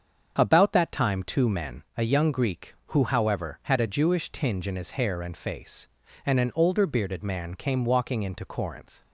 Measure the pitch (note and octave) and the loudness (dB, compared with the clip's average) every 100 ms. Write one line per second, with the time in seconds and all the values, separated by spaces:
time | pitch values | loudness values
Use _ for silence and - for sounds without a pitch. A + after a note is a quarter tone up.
0 | _ _ _ - A2+ D#3+ G3+ F#3 E3+ - | _ _ _ 0 4 6 6 4 2 0
1 | A#2 F#2+ F#2 - A#2+ F#2+ D2 C#2+ _ - | 0 0 -2 0 2 0 -4 -10 _ -4
2 | A#2 C#3 D#3+ C3 A#2 F2 - - _ D3 | 0 2 2 2 -2 -2 -12 -20 _ 0
3 | B2+ C3 G#2+ G2 E2 C#2+ - C3 A2+ C3+ | 2 2 2 0 -4 -8 -2 0 2 0
4 | D#3+ F3+ - - C3+ F#2+ F#2 F#2 F2+ - | 0 0 -4 -4 -2 -2 -4 -4 -6 -2
5 | A#2 F2 F2 F2 G#2+ D#2 - - - _ | -2 -2 -6 -6 -6 -6 -8 -12 -12 _
6 | _ - - C3 B2 D#3+ E3+ F#3 F#3 B2+ | _ -8 0 0 2 2 2 2 0 0
7 | F#2+ F2+ G2+ F#2 E2+ F2+ C#3+ C3 A#2+ B2+ | -2 -4 -4 -4 -4 -6 -2 0 2 0
8 | - A#2+ G2 F#2 F#2+ - F#2 D2+ - - | 0 -2 -2 -6 -8 -4 -4 -6 -18 -20
9 | _ | _